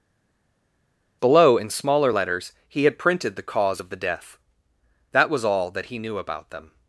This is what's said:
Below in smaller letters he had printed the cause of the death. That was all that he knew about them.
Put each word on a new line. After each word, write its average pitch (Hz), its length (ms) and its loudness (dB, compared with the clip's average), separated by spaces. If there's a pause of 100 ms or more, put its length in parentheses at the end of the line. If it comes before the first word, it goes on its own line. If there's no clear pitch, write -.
(1200)
Below 135 380 6
in 104 100 -4
smaller 139 460 0
letters 90 400 -4 (160)
he 143 160 -2
had 147 120 4
printed 175 380 -2
the - 160 -14
cause 98 300 -2
of 92 100 -12
the 95 80 -12
death. 90 400 -8 (760)
That 143 180 4
was 127 140 -2
all 95 260 0
that 92 160 -8
he 123 140 -12
knew 110 200 -8
about 80 300 -10
them. 78 240 -18 (160)